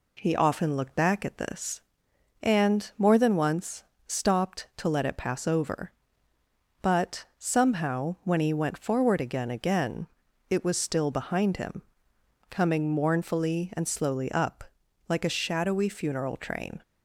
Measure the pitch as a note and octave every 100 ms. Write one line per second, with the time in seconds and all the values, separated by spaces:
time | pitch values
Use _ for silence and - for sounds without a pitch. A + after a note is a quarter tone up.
0 | _ - F3 - D3+ - D#3+ C#3 C3 -
1 | E3 G3+ - - - - - - _ _
2 | _ _ _ _ A3+ G#3 G3+ G#3 - -
3 | G3+ A3 A#3+ F#3 D3+ E3 - - _ _
4 | - - G#3 F#3 F#3 - - - E3+ D3
5 | C3+ - - B2+ - D#3+ D#3 - F3+ _
6 | _ _ _ _ _ _ _ _ F#3+ F3+
7 | F3 - - _ - A#3+ B3+ F#3+ D3+ B2+
8 | D3 F3+ F3+ E3+ D#3 D3+ D3+ - - A#3
9 | B3+ F3+ B2 C3+ A#2+ A#2+ E3+ F#3+ B2 A#1+
10 | - _ _ _ _ F#3 F3+ E3+ - E3
11 | D3 C3 - F3+ G3+ F3+ - - _ _
12 | _ _ _ _ _ - F3 D#3+ D3+ D3+
13 | D3+ E3 - E3 D#3+ E3 F3+ - E3 -
14 | D3 C3 C3 - D#3+ _ - _ _ _
15 | - E3+ F3 - - E3 F3 G3 G3+ -
16 | D#3 C3+ C3+ - - G1+ - - _ _